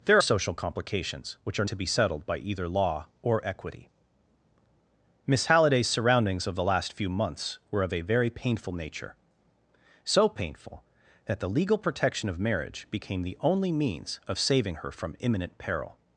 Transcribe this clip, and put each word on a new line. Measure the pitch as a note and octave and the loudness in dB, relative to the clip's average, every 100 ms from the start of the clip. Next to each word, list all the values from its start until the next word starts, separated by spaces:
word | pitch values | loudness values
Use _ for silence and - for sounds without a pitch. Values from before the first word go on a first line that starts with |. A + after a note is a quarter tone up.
There | - G#3 | 6 4
social | - G2+ - | 6 2 0
complications | E2+ F2 E2 - G2 E2 C#2 - - | -4 -4 -6 -4 -4 -4 -8 -14 -10
which | - G2 | -6 -2
are | G2 | -2
to | G2 | -2
be | F2+ | -2
settled | - G#2 D#2 - | 2 2 0 -4
by | D#2+ | -6
either | F#2+ F#2+ F2 | -4 -4 -2
law | F#2 F#2 D2+ - _ | 0 0 -2 -10 _
or | A#2+ A2+ G2+ | 0 0 -2
equity. | F#2+ E2+ - - _ _ _ _ _ _ _ _ _ _ _ _ _ - | -6 -10 -12 -20 _ _ _ _ _ _ _ _ _ _ _ _ _ 0
Miss | C3+ - | 0 6
Halliday's | E3 D#3 C3 A#2 | 6 6 4 2
surroundings | - A#2 B2 G2+ F#2 G2+ | 2 4 4 4 0 -4
of | F2+ | 0
the | |
last | F#2 F#2 - | 2 2 -2
few | - G2 | -4 -2
months | F#2+ G2+ D2+ - - _ | 0 -2 -4 -10 -12 _
were | G#2 | -2
of | F#2 | 0
a | F2+ | -2
very | E2 A#2 A#2+ | 0 2 2
painful | - B2+ G#2+ - | -2 -2 -2 -4
nature; | F2+ D2+ - G1+ - _ _ _ _ _ _ _ _ - | -8 -8 -10 -14 -16 _ _ _ _ _ _ _ _ 2
so | F#3 G#3+ | 4 4
painful, | - E2+ C2+ - - _ _ _ _ - | 2 -6 -8 -16 -18 _ _ _ _ -6
that | G#2 | -2
the | F#2 | 0
legal | A#2 F#3+ G#3+ | 0 2 2
protection | F3+ - C3 - G#2 | 0 0 0 0 -4
of | E2 | -2
marriage | A2 F#2+ C2 - - | 0 0 -4 -12 -8
became | G#2+ - F#2+ | -8 -4 -4
the | F2+ - | -4 -2
only | C#3+ F#3+ F#3+ | 0 0 0
means | D3+ D3 D2+ - - - | 0 0 -2 -8 -12 -8
of | F#2+ | -4
saving | - C3+ G2+ E2 | 2 2 2 -6
her | C#2+ | -8
from | - E2+ - | -6 -8 -4
imminent | B2 G#2+ F2 _ | -2 0 -2 _
peril. | - E2 G1+ - _ | -4 -4 -4 -14 _